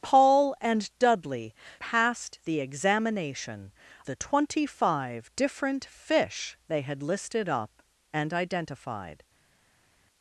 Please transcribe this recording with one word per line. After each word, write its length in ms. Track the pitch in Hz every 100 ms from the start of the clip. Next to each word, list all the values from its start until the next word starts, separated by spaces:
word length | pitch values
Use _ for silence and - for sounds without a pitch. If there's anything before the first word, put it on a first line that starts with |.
Paul 540 | - 269 269 277 285 -
and 300 | 233 220 202 _
Dudley 560 | 247 220 156 127 110 _ - -
passed 600 | - 233 233 240 - -
the 160 | - 156
examination 1120 | 131 139 196 208 226 214 151 131 - 107 98 _ - -
the 120 | - 131
twenty 500 | - 285 294 311 285
five 640 | - 185 151 131 117 -
different 520 | - 277 - 277 269 -
fish 720 | - - 311 104 - - - -
they 140 | 156
had 200 | 135 143
listed 460 | 147 196 - 226 190
up 340 | 131 107 _ _ _ _
and 220 | 151 151
identified. 920 | 175 180 185 160 139 - 107 87 73 _ _ _ _ _ _ _ _ _ _